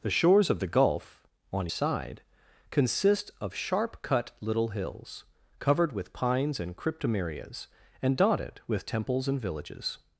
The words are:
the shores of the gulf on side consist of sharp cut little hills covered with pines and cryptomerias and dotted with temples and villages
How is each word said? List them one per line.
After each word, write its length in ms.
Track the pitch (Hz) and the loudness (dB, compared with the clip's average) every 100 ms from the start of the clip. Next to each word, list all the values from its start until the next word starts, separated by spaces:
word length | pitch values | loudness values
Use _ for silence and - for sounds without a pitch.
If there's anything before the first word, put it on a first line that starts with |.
the 180 | 107 - | 0 2
shores 300 | 170 202 196 | 6 6 6
of 100 | 90 | 0
the 140 | 90 | 2
gulf 540 | 123 127 76 - - _ _ _ | 4 4 2 -6 -20 _ _ _
on 140 | 95 87 | -4 -4
side 520 | - 151 117 62 - _ _ _ _ _ | -2 -2 -2 -6 -12 _ _ _ _ _
consist 580 | - 127 - 196 202 - _ | 2 2 4 2 2 -2 _
of 140 | 95 | -8
sharp 480 | - - 190 226 - | -6 -2 -2 -2 -6
cut 300 | - 127 - _ | 0 0 0 _
little 280 | 107 110 113 | -2 0 0
hills 560 | 101 82 - - - - _ _ _ | -2 -4 -6 -14 -16 -18 _ _ _
covered 320 | - 147 165 | 2 4 2
with 200 | 110 92 | 0 -6
pines 460 | - 123 127 147 139 | -2 0 0 0 -2
and 180 | 87 87 | -6 -4
cryptomerias 920 | 160 160 123 107 85 73 - - - _ - - | -4 -2 -2 0 -2 -6 -10 -14 -18 _ -20 -4
and 140 | 131 135 | -2 2
dotted 440 | 208 151 - - - | 2 2 -4 -10 -4
with 180 | 104 | -4
temples 440 | - 110 110 131 131 | -2 -4 0 -2 0
and 120 | 135 | -2
villages 580 | 107 76 76 - - - _ | -2 -4 -8 -8 -10 -10 _